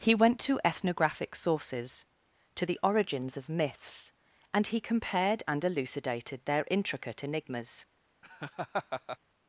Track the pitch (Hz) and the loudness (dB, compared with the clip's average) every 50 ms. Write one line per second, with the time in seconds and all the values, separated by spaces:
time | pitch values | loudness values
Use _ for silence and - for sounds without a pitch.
0 | - 226 226 208 226 233 247 - - - 277 - - 170 - - - 185 175 - | 6 4 6 8 8 6 6 4 0 0 0 2 2 0 0 2 -2 -2 2 4
1 | 165 151 - - - - - - - 175 160 147 - - 131 123 120 127 - - | 2 2 2 -2 -8 -6 -4 -2 2 2 2 2 0 -4 -4 -4 -4 -4 -6 -8
2 | - _ _ _ _ _ _ _ _ _ _ - 180 160 180 - - 196 208 220 | -8 _ _ _ _ _ _ _ _ _ _ -2 0 0 0 2 2 4 4 4
3 | 196 - - 131 127 131 - 139 127 - 160 170 156 135 - - - - - - | 2 2 -2 -4 -2 -4 -6 -6 -6 -4 0 0 0 0 0 -10 -14 -12 -10 -10
4 | - - _ _ _ _ _ _ _ _ - 208 208 - 226 233 - - 226 226 | -12 -14 _ _ _ _ _ _ _ _ 0 2 2 2 0 -2 -2 0 -2 0
5 | - - - 185 185 196 220 220 - - 147 147 160 180 180 147 131 - - 147 | 0 0 0 2 2 2 0 0 -2 -2 -2 0 0 0 0 0 -2 -2 -4 -4
6 | - 131 120 117 - - 139 120 _ - 143 151 - - 185 202 196 - - 135 | -2 -2 -4 -4 -4 -8 -10 -6 _ 0 0 0 0 2 0 0 0 -2 -4 -6
7 | - 123 107 - - 143 151 156 _ - 127 120 113 - - - - _ _ _ | -6 -8 -8 -6 -6 -4 -4 -6 _ -6 -6 -6 -6 -6 -10 -10 -12 _ _ _
8 | _ _ _ _ - - - - 147 139 _ - 156 - _ 208 - _ 131 127 | _ _ _ _ -20 -20 -14 -12 -14 -12 _ -10 -10 -4 _ -6 -4 _ -10 -8
9 | _ - 123 _ _ _ _ _ _ | _ -10 -12 _ _ _ _ _ _